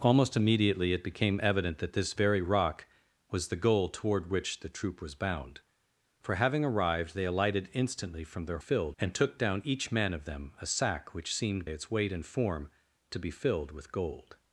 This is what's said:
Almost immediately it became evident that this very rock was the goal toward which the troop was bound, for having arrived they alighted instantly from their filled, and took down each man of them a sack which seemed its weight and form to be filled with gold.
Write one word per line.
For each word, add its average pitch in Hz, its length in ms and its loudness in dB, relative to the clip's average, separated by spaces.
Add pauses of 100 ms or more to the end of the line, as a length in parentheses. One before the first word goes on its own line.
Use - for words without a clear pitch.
Almost 127 320 6
immediately 104 580 4
it 90 100 -2
became 101 400 0
evident 95 340 2
that - 160 -4
this 95 200 0
very 101 300 2
rock 90 460 0 (440)
was 92 180 -2
the 90 100 -4
goal 101 300 4
toward 95 420 -2
which - 300 -2
the 90 80 -10
troop 90 320 -6
was 80 160 -10
bound, 76 420 -4 (640)
for 98 160 -2
having 131 280 2
arrived 87 520 0
they 95 80 0
alighted 95 480 0
instantly 95 500 -4
from 82 220 -8
their 82 140 -4
filled, 80 400 -2
and 95 160 0
took - 240 0
down 101 280 0
each 135 260 -2
man 104 220 2
of 76 100 -6
them 71 380 -10
a - 60 -8
sack 95 460 -2
which - 220 -6
seemed 98 320 -2
its 78 220 -8
weight 104 220 0
and 85 140 -4
form 85 480 -2 (380)
to 92 100 -6
be 85 100 -4
filled 80 400 -2
with 73 180 -14
gold. 78 460 -6 (180)